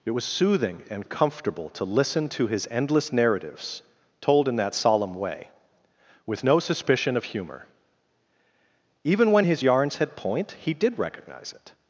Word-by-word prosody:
It - - -2
was 120 0 -2
soothing 185 - 0
and 100 -2 -9
comfortable 150 -1 -2
to - - -6
listen 140 +9 0
to 120 - -1
his 105 -3 -3
endless 145 +5 0
narratives, 120 -2 -1 0.4
told 145 -1 +4
in 125 - 0
that 100 -2 -1
solemn 105 -4 +2
way, 100 +2 -7 0.8
with 110 +2 -6
no 140 +5 +6
suspicion 150 -7 0
of 115 - -4
humor. 95 -8 -9 1.4
Even 210 +8 +4
when 210 -2 +6
his 165 -6 +1
yarns 135 +2 +3
had 155 - -2
point, 190 +5 -4
he 160 - -2
did 225 +9 0
recognize - - -8
it. - - -24
140 Hz, 155 wpm, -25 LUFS, 115-160 Hz, 1.4 s, no